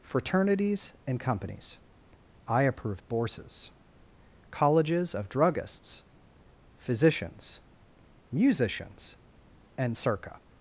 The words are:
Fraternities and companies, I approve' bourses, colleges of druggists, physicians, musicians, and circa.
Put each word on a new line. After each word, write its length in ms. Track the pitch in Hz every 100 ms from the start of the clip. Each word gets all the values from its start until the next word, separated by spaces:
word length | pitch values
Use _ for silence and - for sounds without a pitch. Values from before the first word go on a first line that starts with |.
Fraternities 920 | - 131 - 190 196 196 202 202 - - -
and 120 | 127
companies, 580 | 131 107 98 101 - - - - - - - - -
I 160 | 117
approve' 380 | 135 123 110 95 -
bourses, 640 | 113 117 - - - - - - - - - - - -
colleges 640 | - 147 160 151 170 175
of 160 | 98 101
druggists, 760 | 127 170 135 - - - - - - - - - - - -
physicians, 840 | - 113 156 - 98 - - - - - - - - - _
musicians, 880 | 131 143 - 110 - - - - - - - - - - -
and 200 | 123
circa. 460 | 113 131 104 - - - -